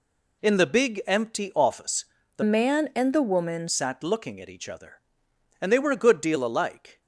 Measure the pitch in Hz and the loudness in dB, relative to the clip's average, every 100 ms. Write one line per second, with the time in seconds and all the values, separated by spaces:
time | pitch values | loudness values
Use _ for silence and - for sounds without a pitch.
0 | _ _ _ _ 214 202 160 220 269 202 | _ _ _ _ 2 4 4 4 2 -4
1 | - 196 220 - 202 - 127 - - - | -2 0 0 -6 -4 2 2 2 -8 -8
2 | - _ _ - 214 214 247 294 311 - | -8 _ _ -2 0 2 2 0 -2 0
3 | 262 302 240 185 170 165 170 - 135 131 | 0 2 2 0 -2 -6 -6 -4 -4 -4
4 | 156 220 - 98 92 90 - 85 80 - | -4 -4 -4 -12 -16 -14 -14 -14 -16 -20
5 | _ _ _ _ _ _ 185 247 294 254 | _ _ _ _ _ _ 0 2 2 2
6 | 240 175 160 151 120 127 151 - - _ | 4 4 0 0 0 -2 -4 -8 -20 _